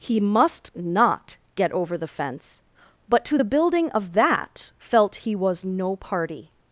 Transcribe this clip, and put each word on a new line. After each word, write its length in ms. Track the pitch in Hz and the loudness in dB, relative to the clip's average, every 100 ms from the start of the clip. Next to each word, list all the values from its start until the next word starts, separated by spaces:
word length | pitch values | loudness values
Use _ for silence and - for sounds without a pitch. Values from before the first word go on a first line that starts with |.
He 160 | - 220 | 0 0
must 560 | 202 214 320 - - | 2 4 2 0 -12
not 640 | - 175 185 226 - - - _ | -8 -2 2 2 2 -6 -16 _
get 180 | - 180 | -2 0
over 220 | 185 170 | 0 -2
the 120 | 175 160 | -6 -8
fence: 560 | - 143 131 - - _ _ _ _ - | -6 -6 -6 -8 -10 _ _ _ _ 0
but 160 | 240 | 0
to 120 | - | 2
the 100 | 294 | 0
building 460 | 214 277 339 339 330 | 2 2 2 2 0
of 240 | 220 190 | -2 0
that 560 | 180 285 233 - - - _ | 2 2 0 -4 -14 -16 _
felt 480 | - 233 208 - 220 | 0 2 2 0 -6
he 80 | |
was 300 | 208 190 175 | 0 0 -2
no 320 | 190 185 185 190 | -4 -4 -4 -6
party. 560 | - 185 165 147 - _ _ | -6 -4 -4 -8 -14 _ _